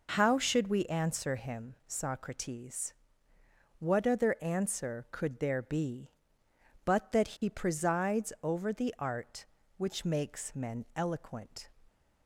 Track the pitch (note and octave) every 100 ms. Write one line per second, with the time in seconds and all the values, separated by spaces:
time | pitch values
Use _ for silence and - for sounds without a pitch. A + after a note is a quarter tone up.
0 | - - G#3+ C4+ - A#3+ G3 G3+ - E3
1 | E3 - D3 C3 B2 A#2 A#2+ C3 _ -
2 | C#3 C3 - B2+ - A#2+ B2 - - _
3 | _ _ _ _ _ _ _ _ D#3+ G3
4 | B3 B3 A3+ - E3 F3 G3 - B2+ A#2
5 | A#2+ - D#3+ B2 C#3+ C3 A#2+ D3+ D3 B2
6 | C3+ _ _ _ _ _ _ - - G3
7 | - A3+ G#3+ - G#3 - F#3 D#3 F3 E3+
8 | F#3+ G#3+ G#3+ - D#3 E3+ G3+ G#3+ B3 -
9 | C#3 A#2+ - - - _ _ - F#3+ -
10 | F3 D3+ C#3+ - - C#3+ B2 A#2 A#2 -
11 | E3+ E3 - A#2+ - - - - - _
12 | _ _